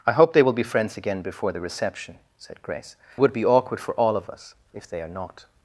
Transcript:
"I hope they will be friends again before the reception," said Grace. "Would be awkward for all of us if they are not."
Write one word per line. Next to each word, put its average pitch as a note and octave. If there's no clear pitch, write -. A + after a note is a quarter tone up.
"I A#2
hope E3
they D#3
will C3
be A2+
friends A2
again G2
before F#2
the F2
reception," -
said -
Grace. -
"Would C3+
be A2+
awkward B2
for -
all A2
of F2+
us -
if G#2
they E2+
are E2
not." F#2